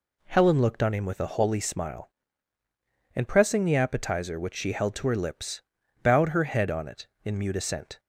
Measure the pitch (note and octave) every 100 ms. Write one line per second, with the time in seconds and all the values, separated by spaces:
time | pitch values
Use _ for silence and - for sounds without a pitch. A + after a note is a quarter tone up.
0 | _ _ - F3+ F3+ D3 A#2 - A2 G#2
1 | G2 F#2+ F2+ - G#2+ G#2+ - - E2 A#1+
2 | - _ _ _ _ _ _ _ _ _
3 | _ - B2 G3 G#3 G#3+ F#3 C#3 B2+ A#2+
4 | - F2 F2 E2 F#2 - F#2+ - G#2 -
5 | C3 A2+ F2 - - - _ _ _ _
6 | A#2+ B2+ D#3+ E3 D3+ A#2+ G2 D#2+ D2 A#1
7 | - _ G#2+ G2+ G2+ F#2+ - D#2+ - -